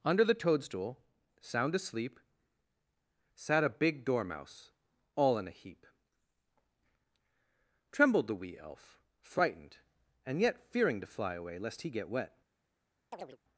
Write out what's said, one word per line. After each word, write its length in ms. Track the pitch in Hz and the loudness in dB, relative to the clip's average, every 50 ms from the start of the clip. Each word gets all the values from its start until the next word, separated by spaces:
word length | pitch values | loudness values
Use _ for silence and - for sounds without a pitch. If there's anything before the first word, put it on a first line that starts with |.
| - | 2
Under 220 | 151 170 196 226 | 2 4 6 6
the 80 | 226 - | 4 4
toadstool, 640 | 226 - 170 156 143 131 - - 92 92 113 135 - _ _ _ _ _ _ _ _ - | 2 4 2 2 2 0 -4 -6 -4 -4 -6 -8 -12 _ _ _ _ _ _ _ _ -12
Sound 300 | - - 120 123 147 165 | -4 0 0 0 2 0
asleep. 460 | 190 190 - - 113 117 131 - - _ _ _ _ _ _ _ _ _ _ _ _ _ _ _ _ _ _ _ _ _ _ _ | -2 -4 -4 -4 -4 -6 -6 -8 -16 _ _ _ _ _ _ _ _ _ _ _ _ _ _ _ _ _ _ _ _ _ _ _
Sat 280 | - - - 151 156 151 | -14 -2 0 2 2 2
a 60 | 143 | 2
big 340 | 107 - 151 165 151 139 117 | 0 2 0 0 0 0 -2
Dormouse 680 | 135 127 120 104 90 82 73 71 - - - - - _ _ _ _ _ _ _ _ _ | 0 0 0 0 -2 -6 -8 -10 -16 -20 -20 -20 -20 _ _ _ _ _ _ _ _ _
All 220 | - 143 135 120 | 4 4 4 4
in 100 | 107 95 | 2 -2
a 100 | 87 - | -8 -12
heap. 280 | - - 98 82 _ _ - _ _ _ _ _ _ _ _ _ _ _ _ _ _ _ _ _ _ _ _ _ _ _ _ _ _ _ _ _ _ _ _ _ _ _ _ _ _ _ _ | -14 -18 -18 -18 _ _ -20 _ _ _ _ _ _ _ _ _ _ _ _ _ _ _ _ _ _ _ _ _ _ _ _ _ _ _ _ _ _ _ _ _ _ _ _ _ _ _ _
Trembled 360 | - - 285 269 226 180 117 | 4 4 6 6 6 2 2
the 80 | 104 110 | 2 -4
wee 220 | 90 92 90 82 | -4 -4 -10 -12
Elf, 420 | - 78 76 71 - - - - _ _ _ _ _ | -12 -14 -14 -16 -16 -18 -20 -20 _ _ _ _ _
Frightened, 560 | _ - - 180 180 151 82 82 73 - - - _ _ _ _ _ _ _ _ _ | _ -6 0 0 0 0 0 -8 -18 -20 -20 -20 _ _ _ _ _ _ _ _ _
and 160 | 131 131 165 | -6 0 2
yet 220 | 220 240 - - - _ | 2 0 0 -4 -18 _
Fearing 300 | - 240 233 170 120 101 | 0 2 2 2 0 -2
to 60 | 90 | -6
fly 280 | - - - 107 92 87 | -10 -6 -4 -4 -4 -4
away 240 | 87 87 87 85 90 | -4 -8 -8 -8 -6
Lest 220 | 101 117 - - | -8 -8 -8 -8
he 100 | - 170 | -10 -6
get 180 | 113 110 92 80 | -6 -6 -6 -4
wet. 260 | 110 131 107 - _ _ _ _ _ _ _ _ _ _ _ _ _ _ _ _ - 180 185 131 131 _ _ _ _ | -4 -6 -6 -6 _ _ _ _ _ _ _ _ _ _ _ _ _ _ _ _ -14 -14 -14 -16 -16 _ _ _ _